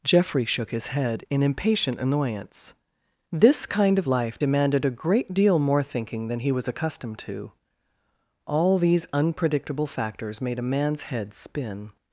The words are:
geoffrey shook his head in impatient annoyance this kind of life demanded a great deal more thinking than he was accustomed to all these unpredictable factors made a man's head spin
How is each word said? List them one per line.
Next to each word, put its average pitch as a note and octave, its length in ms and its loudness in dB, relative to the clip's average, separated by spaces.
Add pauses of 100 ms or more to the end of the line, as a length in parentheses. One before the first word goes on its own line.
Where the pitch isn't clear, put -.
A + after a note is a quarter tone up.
geoffrey D#3+ 420 2
shook - 260 -4
his A#2 160 -4
head B2+ 420 -2
in C#3 140 2
impatient C#3 560 0
annoyance B2+ 720 -2 (580)
this G#3 340 6
kind G3 320 2
of E3+ 120 0
life B2 320 0
demanded C#3 480 2
a C3+ 60 2
great F3+ 440 0
deal G3 240 4
more C#3+ 240 2
thinking A2+ 460 -4
than A#2+ 100 -2
he C3+ 140 0
was B2+ 160 -2
accustomed A#2+ 500 -6
to G#2 320 -10 (960)
all F3 320 2
these E3+ 340 4
unpredictable D3 760 0
factors A2 540 -8
made B2 180 -4
a A#2 40 -4
man's C#3+ 400 -2
head A2 320 -6
spin G#2+ 600 -10 (200)